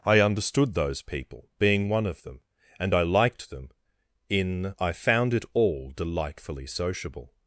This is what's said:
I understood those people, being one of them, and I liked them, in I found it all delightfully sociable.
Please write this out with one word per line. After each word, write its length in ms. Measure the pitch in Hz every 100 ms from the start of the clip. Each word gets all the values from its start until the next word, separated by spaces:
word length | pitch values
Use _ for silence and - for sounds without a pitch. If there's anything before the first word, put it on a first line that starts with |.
I 160 | - 107
understood 540 | 104 104 - - 139
those 280 | 87 71 67
people, 460 | - 73 62 60 _ _
being 300 | 104 101 101
one 160 | 110
of 180 | 107 -
them, 180 | - 64 _ _ _ _
and 160 | 95
I 80 | 92
liked 480 | 85 95 120 - -
them, 200 | 67 65 _ _ _ _ _ _
in 440 | 98 92 92 95 -
I 140 | 90
found 420 | 85 - 117 123
it 120 | 117 -
all 380 | 117 107 71 65 67
delightfully 720 | 85 82 76 - - 71 67
sociable. 680 | - 90 92 80 69 60 _